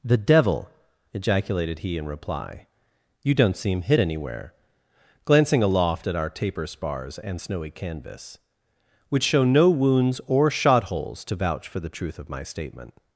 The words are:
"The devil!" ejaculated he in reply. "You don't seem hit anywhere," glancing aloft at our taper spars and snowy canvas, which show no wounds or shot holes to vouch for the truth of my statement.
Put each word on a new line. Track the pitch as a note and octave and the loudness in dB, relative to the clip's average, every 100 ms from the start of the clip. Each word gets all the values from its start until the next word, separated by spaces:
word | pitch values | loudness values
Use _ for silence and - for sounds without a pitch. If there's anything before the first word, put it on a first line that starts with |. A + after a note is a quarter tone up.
"The | A2+ A#2 | 2 0
devil!" | G#2 D#3 A2+ D2 - _ _ _ _ | 6 4 6 0 -6 _ _ _ _
ejaculated | G#2 G#2 G2 - F#2+ E2 D#2+ | -6 0 0 0 -2 -2 -4
he | F#2+ E2 | -4 -4
in | |
reply. | D2+ D2 - D2 G1+ - _ _ _ _ _ _ | -6 -8 -6 -6 -8 -14 _ _ _ _ _ _
"You | C#3 | 0
don't | C3+ G#2+ F2+ | 4 4 2
seem | G2+ F2+ | -2 -2
hit | F2 C#3+ | 2 2
anywhere," | F2 D#2 C#2 A1+ - _ _ _ _ _ _ _ | 2 -2 -6 -10 -12 _ _ _ _ _ _ _
glancing | - D3 D3 C3+ | 4 4 6 4
aloft | G2+ F#2+ F2 E2 G2+ | 4 4 2 0 -4
at | |
our | E2+ D#2 | -4 -4
taper | - G2+ E2 D#2 | -4 -6 -4 -10
spars | - D#2 C2+ C2 - | -8 -8 -6 -10 -12
and | G2 F2 | -8 -8
snowy | - F#2+ D#2 | -6 -6 -6
canvas, | - F#2 D#2+ A1+ - - - _ _ _ _ _ _ _ | -8 -8 -8 -12 -16 -18 -20 _ _ _ _ _ _ _
which | C#3 | -2
show | - D3 | 2 4
no | B2+ C#3 F3 | 4 6 4
wounds | D#3 C3+ C3 B2+ B2+ - | 4 4 4 2 -2 -2
or | C3 D3+ | 2 2
shot | - D3 B2 | 2 4 4
holes | - E2+ C#2+ - | 2 -6 -6 -12
to | - | -8
vouch | F2+ F2+ D2+ - | -4 -2 -2 -6
for | F#2+ | -8
the | D#2+ | -8
truth | - E2+ - | -8 -8 -8
of | D2+ | -12
my | C2+ | -10
statement. | C#2+ - D2 B1 A#1 _ _ | -10 -10 -10 -12 -18 _ _